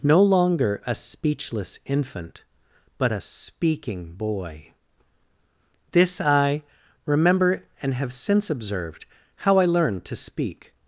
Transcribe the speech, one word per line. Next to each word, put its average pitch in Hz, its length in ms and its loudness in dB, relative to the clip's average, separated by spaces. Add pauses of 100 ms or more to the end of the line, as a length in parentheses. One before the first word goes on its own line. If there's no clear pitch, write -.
no 151 180 6
longer 180 640 2
a 120 80 -2
speechless - 880 -4
infant, 131 580 -4 (540)
but 123 140 0
a 104 100 -2
speaking 92 960 -4
boy. 95 500 -6 (1200)
This 175 300 2
I', 143 420 2 (420)
remember; 180 600 2 (180)
and 135 120 -2
have 127 180 -4
since 202 360 0
observed 101 560 -6 (340)
how 196 180 2
I 185 80 4
learned 165 400 0
to 120 100 -6
speak. - 580 -6 (140)